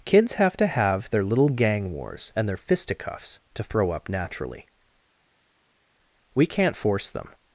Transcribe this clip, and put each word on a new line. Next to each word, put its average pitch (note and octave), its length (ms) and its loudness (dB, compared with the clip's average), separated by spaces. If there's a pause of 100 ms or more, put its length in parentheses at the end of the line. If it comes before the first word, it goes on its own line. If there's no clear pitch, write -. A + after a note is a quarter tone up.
Kids A3 300 4
have F#3+ 240 2
to G#3+ 80 4
have G2 460 0
their G#2+ 120 2
little A#2+ 260 2
gang G#2+ 420 0
wars C2 440 -10
and G#2+ 140 0
their F#2+ 80 -4
fisticuffs - 840 -4 (140)
to - 100 -6
throw G2 280 0
up D#2 180 -6
naturally. F2 560 -6 (1700)
We C#3+ 100 4
can't F#3 300 0
force - 380 -2
them. - 260 -12 (200)